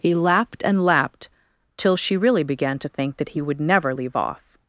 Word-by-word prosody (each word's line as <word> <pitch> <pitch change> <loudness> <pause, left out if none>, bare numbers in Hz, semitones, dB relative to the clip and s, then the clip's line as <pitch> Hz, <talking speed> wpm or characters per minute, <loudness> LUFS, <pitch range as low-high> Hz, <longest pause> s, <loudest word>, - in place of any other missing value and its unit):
He 175 0 +2
lapped 180 +6 +1
and 195 -2 +2
lapped 175 -1 +2 0.5
till 190 -2 +3
she 190 +2 0
really 235 -1 +3
began 140 -1 -3
to 145 - -8
think 135 0 -5
that 150 - -5
he 155 - -5
would 145 0 -4
never 165 -4 +3
leave 130 -1 -7
off. - - -5
155 Hz, 205 wpm, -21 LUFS, 140-185 Hz, 0.5 s, till